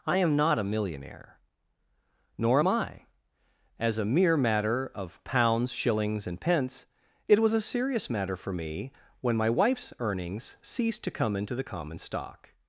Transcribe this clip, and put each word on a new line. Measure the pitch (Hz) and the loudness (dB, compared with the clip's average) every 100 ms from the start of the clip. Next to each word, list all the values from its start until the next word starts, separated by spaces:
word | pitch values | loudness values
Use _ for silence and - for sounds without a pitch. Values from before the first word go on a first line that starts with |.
I | - 185 | 0 2
am | 175 | 4
not | 147 156 135 | 4 4 2
a | |
millionaire." | 98 107 101 71 69 82 - - _ _ _ _ _ _ _ _ _ - | 0 0 -2 -4 -10 -14 -18 -20 _ _ _ _ _ _ _ _ _ -2
"Nor | 113 135 | 2 4
am | 170 | 4
I. | 226 98 - _ _ _ _ _ _ _ _ | 0 -4 -10 _ _ _ _ _ _ _ _
As | 113 107 | -2 0
a | 101 | 0
mere | 143 180 160 | 2 2 4
matter | 120 107 107 123 135 | 2 2 0 -2 -4
of | 101 92 - | -8 -8 -10
pounds, | - 127 117 113 123 | 0 4 4 4 0
shillings, | - 120 110 107 107 95 | 0 0 2 0 -2 -4
and | 87 | -4
pence, | 170 170 131 - - _ _ _ - | 0 2 0 -6 -20 _ _ _ 4
it | 214 | 4
was | 220 | 6
a | 220 | 2
serious | - 240 262 254 - | 0 -2 -2 -4 -2
matter | 113 95 92 | -2 -2 -4
for | - | -4
me | 90 80 80 127 - - _ | -4 -4 -6 -8 -12 -20 _
when | 123 113 | -2 2
my | 110 | 2
wife's | 120 220 262 - - | 2 2 0 -8 -4
earnings | 113 95 87 101 - - | -2 -2 -4 -6 -8 -12
ceased | - - 226 - | -8 -2 -2 -2
to | - | -8
come | - 117 98 | -2 0 0
into | 104 123 | -2 -4
the | |
common | - 92 76 82 | -4 -6 -6 -10
stock." | - 87 64 - - _ | -8 -8 -8 -14 -20 _